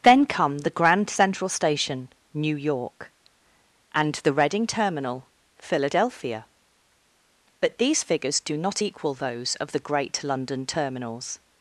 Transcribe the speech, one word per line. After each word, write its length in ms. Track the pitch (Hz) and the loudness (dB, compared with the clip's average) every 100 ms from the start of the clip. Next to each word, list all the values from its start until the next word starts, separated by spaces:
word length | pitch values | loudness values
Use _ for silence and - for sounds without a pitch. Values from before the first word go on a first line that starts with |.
Then 220 | 247 262 | 10 8
come 340 | 285 - 151 143 | 6 2 0 0
the 120 | 151 | -4
Grand 380 | - 165 185 208 | 2 4 4 2
Central 360 | - 196 190 185 | 2 2 2 -4
Station, 600 | - 165 147 - 131 127 _ _ | 0 0 0 -2 -6 -10 _ _
New 220 | 151 151 | -4 -4
York, 560 | 147 147 135 123 _ - _ _ _ _ _ _ _ _ | -2 -2 -2 -6 _ -20 _ _ _ _ _ _ _ _
and 220 | 151 151 | 0 0
the 180 | 143 156 | 0 0
Reading 320 | 143 143 196 | 4 2 2
Terminal, 600 | 233 - 208 156 135 127 - _ _ _ | -2 0 -2 -2 -6 -6 -12 _ _ _
Philadelphia. 880 | - 156 139 170 247 - 127 110 - _ _ _ _ _ _ _ _ _ _ _ | -4 -2 2 2 0 -2 -8 -8 -12 _ _ _ _ _ _ _ _ _ _ _
But 180 | 165 - | -4 0
these 240 | 254 311 | 0 0
figures 380 | - 160 131 - | -2 -2 -2 -4
do 160 | - 151 | -4 -4
not 260 | 185 - | -4 -2
equal 360 | 208 - 156 | -6 -4 -6
those 400 | 131 135 120 127 | -4 -6 -6 -8
of 160 | - 143 | -6 -4
the 80 | 147 | -6
great 440 | - 147 143 - | -2 -2 -2 -6
London 440 | 143 131 131 131 131 | -4 -4 -4 -6 -4
terminals. 720 | 165 139 127 120 117 - - _ _ | -4 -4 -6 -10 -10 -12 -16 _ _